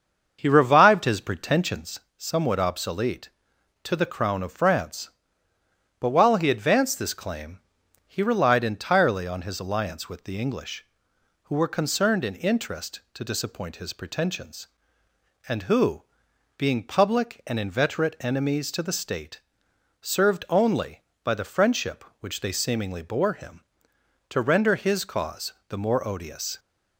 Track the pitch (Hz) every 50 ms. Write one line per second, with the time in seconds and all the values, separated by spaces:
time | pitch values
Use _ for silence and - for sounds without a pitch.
0 | _ _ _ _ _ _ _ _ - 143 139 151 135 120 143 151 180 208 214 175
1 | - 131 107 92 - - 98 87 - - 143 165 180 - - 76 78 - - -
2 | _ _ _ _ - - - 165 160 127 98 95 92 90 90 - - 95 85 95
3 | 117 123 85 - - - _ _ _ _ _ _ _ _ _ _ _ - 180 156
4 | 170 - - - 120 104 101 92 92 87 - - 165 190 185 117 82 78 - -
5 | - - _ _ _ _ _ _ _ _ _ _ _ _ _ _ _ _ _ _
6 | - 123 127 160 208 240 226 190 165 143 123 104 101 147 190 254 180 - - -
7 | 107 - - - - 98 85 78 76 80 90 - _ _ _ _ _ _ _ _
8 | _ _ - - 196 226 240 208 147 123 120 123 120 110 107 - - - 180 196
9 | 180 131 104 92 90 90 90 92 87 101 95 - 98 92 101 107 107 87 80 80
10 | - - 90 - _ - 95 101 117 139 120 80 - - - - _ _ _ _
11 | _ _ _ _ _ _ _ _ _ _ 147 147 165 156 - - 156 143 - -
12 | 196 214 220 190 131 101 95 - 165 185 226 226 - - - - - - - -
13 | _ _ _ - 117 110 113 - - 110 - - 95 85 - - 90 87 - -
14 | - - - - 165 185 - - - 78 - - - _ _ _ _ _ _ _
15 | _ _ _ _ _ _ _ _ _ - 123 107 92 104 202 254 220 110 76 -
16 | _ _ _ _ _ _ _ _ _ _ _ - 139 139 131 117 104 - - -
17 | 202 202 226 240 233 233 - - _ - 120 110 104 101 87 120 143 151 - -
18 | 160 156 - _ - 123 131 135 139 143 143 147 143 - - - 165 185 170 -
19 | - - 98 82 76 78 - - _ _ _ _ _ _ _ _ _ _ _ _
20 | - - - - 190 208 196 - - - 165 190 226 233 196 117 80 71 - _
21 | _ _ _ _ _ 120 113 101 98 - - - 196 233 240 - - 87 - _
22 | - - _ _ - 101 - - - 101 92 - - 131 120 113 104 92 90 87
23 | 80 - - 127 180 214 180 - - - 80 - _ _ _ _ _ _ _ _
24 | _ _ _ _ _ _ - 135 117 127 160 196 220 220 196 - - 190 202 185
25 | - - - 104 80 80 78 - - - - _ _ _ - 98 101 110 120 127
26 | - 110 98 87 85 78 71 - - - - - _ _ _ _ _ _ _